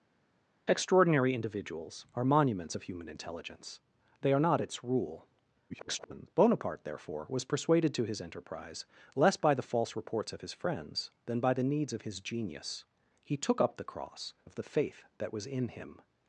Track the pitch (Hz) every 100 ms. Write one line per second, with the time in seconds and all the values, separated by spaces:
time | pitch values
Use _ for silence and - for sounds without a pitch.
0 | _ _ _ _ _ _ - 185 - 185
1 | 175 147 127 127 110 104 90 80 80 -
2 | - - 127 147 139 98 80 98 - 87
3 | 80 78 85 85 78 80 - - _ _
4 | _ _ 139 139 165 147 107 - 120 127
5 | 80 80 _ _ _ _ _ - - -
6 | - 69 - - 220 185 95 76 76 73
7 | - 76 78 131 - 143 - 170 160 135
8 | 110 104 85 87 - 78 80 80 - -
9 | - 131 170 - 156 131 - 120 117 110
10 | - 113 - 87 92 - 175 120 76 -
11 | - _ - 120 127 127 131 147 143 113
12 | 110 95 - 117 104 71 - - - _
13 | _ _ _ 147 - 247 160 - - -
14 | 67 - - _ - - - 156 127 -
15 | - _ 104 107 117 131 120 - 76 -
16 | _ _